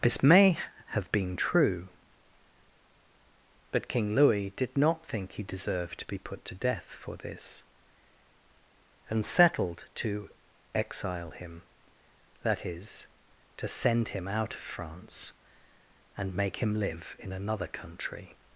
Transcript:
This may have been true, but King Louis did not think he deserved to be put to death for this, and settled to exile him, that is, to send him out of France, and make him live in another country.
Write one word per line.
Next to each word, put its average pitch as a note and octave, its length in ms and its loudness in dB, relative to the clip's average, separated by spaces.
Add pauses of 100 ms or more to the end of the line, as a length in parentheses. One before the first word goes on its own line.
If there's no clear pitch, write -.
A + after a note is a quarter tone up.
This - 220 4
may F3+ 340 8 (300)
have - 240 -4
been F#2 260 0
true, F#2+ 540 2 (1800)
but - 200 -2
King G#2+ 260 0
Louis G#2+ 400 4
did B2+ 240 -2
not D#3 300 2
think G2 260 -4
he G#2+ 100 -6
deserved F2+ 560 -4
to - 60 -10
be G2 140 -6
put - 260 -10
to - 100 -10
death A2+ 300 -2
for - 320 -10
this, - 460 -10 (1500)
and A2 160 2
settled G2+ 600 4 (100)
to G#2 340 -4 (460)
exile F2+ 560 -2
him, E2+ 320 -12 (800)
that G#2+ 200 0
is, F2+ 440 -6 (500)
to - 100 -4
send A#2 420 4
him F2+ 180 -6
out G#2 260 -2
of - 80 -10
France, - 720 -8 (800)
and F#2+ 200 -2
make G2 220 0
him G#2+ 220 0
live E2+ 400 -4
in F#2 140 -6
another G2 340 -2
country. - 680 -10 (180)